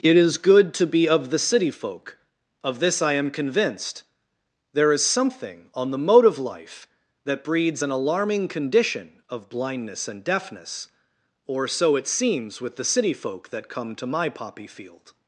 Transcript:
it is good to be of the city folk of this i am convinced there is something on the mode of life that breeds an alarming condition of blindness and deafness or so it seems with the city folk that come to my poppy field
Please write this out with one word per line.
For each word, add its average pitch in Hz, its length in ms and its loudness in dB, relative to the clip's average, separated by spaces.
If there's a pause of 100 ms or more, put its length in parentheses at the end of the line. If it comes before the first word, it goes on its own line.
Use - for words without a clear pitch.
it 165 160 6
is 170 220 4
good 190 360 6
to 175 120 2
be 165 200 2
of 151 220 2
the 151 80 -2
city 190 320 0
folk - 480 -10 (460)
of 127 160 -4
this 175 240 0
i 147 100 0
am 143 160 0
convinced 139 720 -4 (720)
there 151 180 4
is 143 140 2
something 107 600 -4 (100)
on 127 160 -4
the 135 80 -4
mode 214 260 8
of 196 140 6
life 98 480 -12 (360)
that 139 200 -4
breeds 160 400 -2
an 143 100 -2
alarming 185 560 -2
condition 147 600 -2 (200)
of 113 200 -10
blindness 120 580 -6
and 101 160 -12
deafness 170 640 -6 (600)
or 131 200 -4
so 151 300 2
it 131 100 -4
seems 139 540 -2
with 120 160 -8
the 127 80 -8
city 214 280 0
folk 98 360 -10
that 110 180 -10
come 113 300 -8
to 127 100 -10
my 156 220 -4
poppy 107 380 -12
field 87 440 -20 (160)